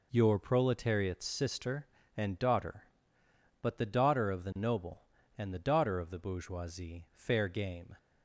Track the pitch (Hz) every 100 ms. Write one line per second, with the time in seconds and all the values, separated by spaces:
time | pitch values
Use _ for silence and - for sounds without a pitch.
0 | _ 117 110 104 - 127 127 120 117 107
1 | 95 87 - - 131 - 123 139 143 _
2 | _ - 104 92 123 113 85 - - _
3 | _ _ _ _ _ _ 120 - 110 120
4 | 135 139 104 95 92 95 113 113 87 87
5 | _ _ _ - 98 90 110 156 131 90
6 | 82 87 98 90 - 90 87 87 85 85
7 | 82 - - 113 101 98 98 87 85 -
8 | _ _